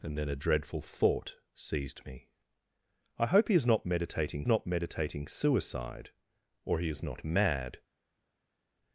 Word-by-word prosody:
And 75 0 -6
then 75 -1 -2
a 70 - -1
dreadful 75 +2 0
thought - - 0 0.2
seized 70 -3 -4
me. 65 -1 -13 0.9
''I 115 - +3
hope 200 - +5
he - - +4
is 155 -9 +4
not 115 -3 +4
meditating 85 -4 -2
not 115 -2 +3
meditating 80 -4 -3
suicide, 105 - 0 0.6
or - - 0
he 85 -2 -1
is 75 - -6
not - - -6
mad. 80 -7 +1
80 Hz, 140 wpm, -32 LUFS, 75-105 Hz, 0.9 s, hope